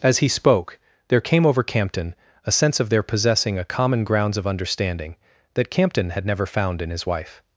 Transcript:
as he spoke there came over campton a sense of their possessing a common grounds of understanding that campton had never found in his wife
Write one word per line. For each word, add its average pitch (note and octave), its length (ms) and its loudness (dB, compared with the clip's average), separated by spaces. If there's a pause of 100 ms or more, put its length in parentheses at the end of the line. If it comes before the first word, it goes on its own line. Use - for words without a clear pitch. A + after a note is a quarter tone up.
as C3 180 4
he C#3+ 80 2
spoke - 520 2 (300)
there B2 120 4
came E3 240 2
over B2+ 180 4
campton F#2 520 -2 (300)
a G#2+ 60 -2
sense D3+ 280 0
of A2+ 100 -2
their A2 140 2
possessing A2 560 0
a F2+ 40 -4
common B2+ 400 0
grounds G#2 340 0
of G2 100 -4
understanding F2+ 680 -4 (380)
that B2 160 -2
campton A#2+ 420 0
had F2+ 140 -6
never G2 220 -2
found F#2 340 -2
in E2 100 -6
his E2+ 160 -6
wife E2 380 -6 (140)